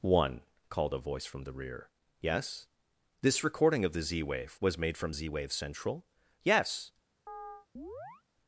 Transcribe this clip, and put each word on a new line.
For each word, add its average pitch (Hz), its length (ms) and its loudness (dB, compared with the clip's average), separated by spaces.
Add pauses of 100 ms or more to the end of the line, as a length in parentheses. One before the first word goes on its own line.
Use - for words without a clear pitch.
"One," 78 400 6 (280)
called 73 260 0
a 65 120 -4
voice 69 200 -4
from 69 160 -10
the 67 100 -8
rear. 65 380 -10 (300)
"Yes?" - 440 -2 (560)
"This 131 220 4
recording 156 420 4
of 82 80 2
the 82 80 0
Z 80 220 -2
wave 67 340 -4
was 90 200 2
made 82 180 0
from 80 160 -4
Z 78 180 -6
wave 73 240 -4
Central?" 104 540 -6 (360)
"Yes!" - 500 0 (1600)